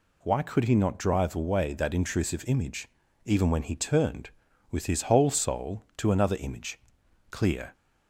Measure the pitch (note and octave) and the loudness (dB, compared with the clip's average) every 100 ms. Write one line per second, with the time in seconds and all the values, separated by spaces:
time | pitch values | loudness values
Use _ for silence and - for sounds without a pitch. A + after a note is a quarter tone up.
0 | _ _ F#2 A#2 - - A#2 A2+ F#2+ - | _ _ -2 0 2 0 4 4 4 0
1 | G2 F2+ F2+ E2+ D#2+ G2 D2+ C#2+ D2+ F2 | 0 2 2 0 0 0 0 -2 -2 0
2 | F2+ F2+ E2+ F2 - C3+ D2+ - - _ | 0 -2 -2 -4 -2 -2 -2 -8 -16 _
3 | _ _ - G2+ F2+ E2 - E2 - D3+ | _ _ 0 2 4 2 -2 -6 0 2
4 | A#2+ - - _ _ _ _ F2 - E2 | 2 -4 -16 _ _ _ _ -6 -2 -4
5 | - A#2+ C#3+ - - B1 B1+ G#2+ _ - | 4 4 4 0 -4 -4 -8 -10 _ -2
6 | G#2+ F#2+ G2 G2 C#2 A#1+ - - _ _ | 2 4 2 0 -6 -10 -12 -14 _ _
7 | _ _ _ - G2+ B1+ - _ _ _ | _ _ _ 0 0 0 -8 _ _ _